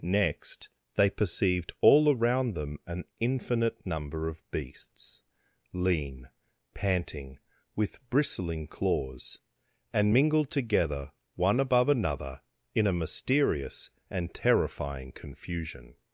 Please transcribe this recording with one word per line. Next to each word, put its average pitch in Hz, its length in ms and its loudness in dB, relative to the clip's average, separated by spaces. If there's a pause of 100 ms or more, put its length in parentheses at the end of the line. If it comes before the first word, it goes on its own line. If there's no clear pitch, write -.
Next 90 680 -2 (260)
they 101 140 6
perceived 92 720 0
all 147 320 6
around 120 400 0
them 73 320 -4
an 85 200 -4 (140)
infinite 117 680 0
number 78 420 -2
of 80 240 -8
beasts, - 720 -8 (500)
lean, 76 560 -2 (440)
panting, 76 640 -4 (360)
with 104 240 -2 (100)
bristling 85 580 -2
claws, 71 720 -2 (540)
and 104 200 4
mingled 151 380 2
together 85 600 0 (240)
one 98 240 2
above 127 280 2
another 73 540 -2 (320)
in 107 120 2
a 98 60 4
mysterious 87 1000 -2 (200)
and 87 240 -4
terrifying 73 760 0
confusion. 71 840 -8 (180)